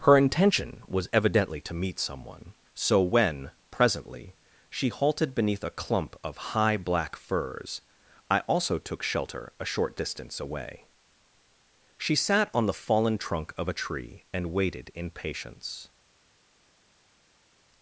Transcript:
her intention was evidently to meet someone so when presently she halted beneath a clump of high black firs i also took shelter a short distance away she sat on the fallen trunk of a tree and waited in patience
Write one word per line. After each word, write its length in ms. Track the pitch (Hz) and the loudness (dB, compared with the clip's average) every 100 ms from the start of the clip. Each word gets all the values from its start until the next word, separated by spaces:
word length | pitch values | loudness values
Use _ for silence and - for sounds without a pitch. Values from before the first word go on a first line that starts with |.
her 160 | - 139 | 10 8
intention 600 | 139 147 202 - 67 - - | 8 6 4 4 -4 -12 -2
was 200 | 92 90 | -2 2
evidently 480 | 113 104 101 98 76 | 2 4 2 0 -6
to 140 | - | -6
meet 240 | 85 92 - | -4 -4 -4
someone 540 | - 67 62 - 87 - _ | -6 -8 -12 -14 -18 -20 _
so 300 | - - 104 | -6 4 4
when 480 | 92 117 98 71 69 _ _ | 6 4 4 0 -10 _ _
presently 640 | - 123 - - 64 98 - _ _ _ | 4 4 4 -8 -14 -14 -20 _ _ _
she 220 | - 127 | -4 -4
halted 460 | - 147 151 147 | 0 0 0 -2
beneath 280 | 131 107 101 | 0 0 0
a 80 | 82 | -4
clump 460 | - - 104 78 - | -8 -2 0 -2 -8
of 300 | 80 - - | -12 -10 -4
high 240 | 113 107 107 | 0 2 2
black 380 | 90 87 78 - | 0 0 0 -10
firs 640 | - 92 67 - - - _ _ _ - _ | -2 -2 -2 -8 -12 -14 _ _ _ -20 _
i 100 | 98 - | -2 2
also 320 | 165 - 85 | -2 0 -2
took 240 | - - | -4 -6
shelter 500 | - 85 69 62 58 _ | -4 -4 -4 -8 -12 _
a 60 | 98 | -6
short 320 | - 87 - | -2 -2 -2
distance 420 | 78 - 64 - | -6 -6 -10 -10
away 440 | 71 73 64 - - _ _ _ _ _ _ _ _ _ _ _ | -6 -6 -8 -14 -20 _ _ _ _ _ _ _ _ _ _ _
she 180 | - 151 | -2 0
sat 320 | - 202 208 | 2 2 2
on 100 | 123 | 2
the 80 | 107 | 2
fallen 460 | - - 110 113 110 | -2 2 4 4 0
trunk 340 | - 82 80 - | -2 -4 -4 -6
of 100 | 85 | -4
a 60 | |
tree 500 | 87 - 73 60 67 _ | -4 -6 -6 -8 -16 _
and 220 | 92 87 | -6 -2
waited 360 | 92 95 82 - | 0 0 -2 -12
in 160 | - 85 | -10 -10
patience 800 | - 78 73 60 57 - - - _ _ _ _ _ _ _ _ _ _ _ _ _ _ _ _ _ _ _ | -6 -8 -8 -12 -12 -14 -14 -16 _ _ _ _ _ _ _ _ _ _ _ _ _ _ _ _ _ _ _